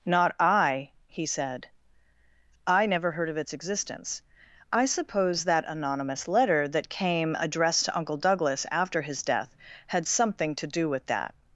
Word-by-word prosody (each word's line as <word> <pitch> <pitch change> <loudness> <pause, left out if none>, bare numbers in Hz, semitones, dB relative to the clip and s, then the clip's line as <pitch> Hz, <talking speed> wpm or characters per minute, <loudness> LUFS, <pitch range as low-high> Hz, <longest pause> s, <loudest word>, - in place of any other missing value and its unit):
"Not 175 -1 +3
I," 140 -9 +4 0.2
he 165 -2 -7
said. 135 -3 -3 1.0
"I 190 +4 +5
never 175 -3 +1
heard 165 0 -3
of 160 - -6
its 155 0 -5
existence. 190 +8 -5 0.5
I 240 +3 +5
suppose 195 - 0
that 165 -3 +3
anonymous 140 -2 -4
letter 170 - +4
that 155 0 -2
came 165 -4 0
addressed 165 0 +3
to - - -3
Uncle 155 -3 -3
Douglas 150 -5 +1
after 170 0 0
his 145 -2 -5
death - - -2 0.3
had 175 -3 -2
something 190 -10 +1
to 150 - -5
do 160 +1 -1
with 135 -2 -3
that." - - -3
165 Hz, 155 wpm, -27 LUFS, 150-180 Hz, 1.0 s, I